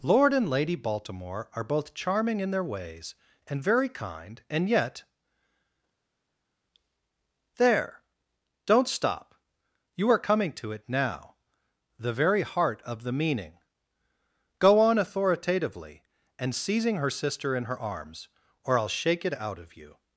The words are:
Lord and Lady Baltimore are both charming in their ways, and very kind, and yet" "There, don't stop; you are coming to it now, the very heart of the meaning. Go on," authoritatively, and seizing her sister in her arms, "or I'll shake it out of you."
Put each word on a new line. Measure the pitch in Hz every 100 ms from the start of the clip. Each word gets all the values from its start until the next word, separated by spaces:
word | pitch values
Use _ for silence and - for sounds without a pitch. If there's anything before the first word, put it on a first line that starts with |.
Lord | 127 226 285
and | 269 196
Lady | 131 151
Baltimore | 165 117 107 - 95 90 95 107
are | -
both | 113 147 147
charming | - - 202 226 214
in | 190
their | 190
ways, | 175 98 87 82 - - _ _ -
and | 143
very | 139 240 262
kind, | - 101 80 90 110 _
and | 156 185
yet" | 226 120 - - _ _ _ _ _ _ _ _ _ _ _ _ _ _ _ _ _ _ _ _ _ _ _ _ -
"There, | 247 185 - - _ _ _ _ _ _
don't | - 226 247
stop; | - 127 80 - _ _ _ _ _ _ -
you | 214
are | 220
coming | - 214 185
to | - 107
it | 107 -
now, | 131 127 80 - _ _ _ _ _ _ _
the | 117
very | 113 160 208
heart | 143 - 160 107
of | - 113
the | 123
meaning. | 131 160 127 82 85 _ _ _ _ _ _ _ _ _ _
Go | 190 208
on," | 226 226
authoritatively, | 180 196 196 175 - 185 143 90 78 78 _ _ _ -
and | 127
seizing | 117 - 220 226 196
her | 139
sister | - 147 - 143 127
in |
her | 120 123
arms, | 110 87 76 80 - _ _ _
"or | - 127
I'll | 107
shake | - 165 170 185
it |
out | 151 107 87
of | 82 80
you." | 73 76 _